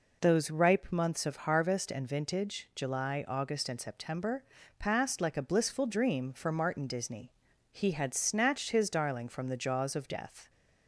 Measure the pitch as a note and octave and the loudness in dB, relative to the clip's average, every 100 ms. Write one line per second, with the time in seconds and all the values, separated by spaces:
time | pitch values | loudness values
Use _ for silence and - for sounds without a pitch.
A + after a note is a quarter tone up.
0 | _ _ F3 E3 D3 D#3 E3+ G3 - F3 | _ _ 6 6 4 4 6 6 2 0
1 | E3 D#3+ D3+ - - D#3 E3 F#3+ - C3+ | 0 0 -4 -4 2 4 4 0 -2 -4
2 | B2 C#3+ D3+ F#3 G#3 - - - C3 C3 | -2 -2 -2 -2 -4 -6 -12 -6 -4 -2
3 | C3+ C#3+ - C3+ C3+ D3 - A#2+ - - | -2 -4 -2 -4 -2 -4 -4 -6 -8 -10
4 | - E3 G3+ C4 _ - - _ G#3 A3+ | -6 -4 -2 -4 _ -20 -20 _ 0 0
5 | C4 - E3 D3 C3 G3 A#3+ - C4+ G#3 | 0 0 -2 -2 2 2 2 -2 -2 2
6 | B3+ C3+ C3 B2+ E3 D#3+ E3 - C3 B2 | 2 2 -2 -4 -2 0 0 -2 -4 -4
7 | - A2 - _ _ _ _ - G3+ D#3 | -4 -10 -12 _ _ _ _ 0 0 2
8 | C#3 - - G#3+ B3 C#4+ - A3+ G3+ E3 | -2 0 0 2 2 0 0 2 2 0
9 | D3 B2 A#2+ - C3 B2+ C3+ B2+ C3+ D#3 | 0 -2 -6 -6 -4 -2 0 0 0 -4
10 | C3+ - - - - _ _ _ | -6 -8 -8 -16 -20 _ _ _